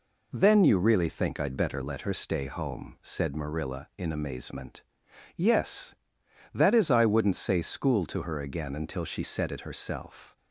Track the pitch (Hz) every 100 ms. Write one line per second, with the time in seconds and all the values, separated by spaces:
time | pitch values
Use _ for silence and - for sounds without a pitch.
0 | _ _ _ 113 190 214 170 95 101 104
1 | 82 - 87 - 71 65 82 67 67 69
2 | 101 95 - 78 67 85 76 62 60 62
3 | - - 82 73 76 80 69 67 69 -
4 | 85 78 71 64 - 65 64 - _ _
5 | _ - - - 190 226 - - - _
6 | _ _ _ _ - 107 170 226 165 120
7 | 113 107 101 90 - 90 85 - 139 117
8 | 85 92 82 76 71 82 73 71 78 92
9 | 80 - 82 - 80 71 71 71 - 71
10 | - - - _ _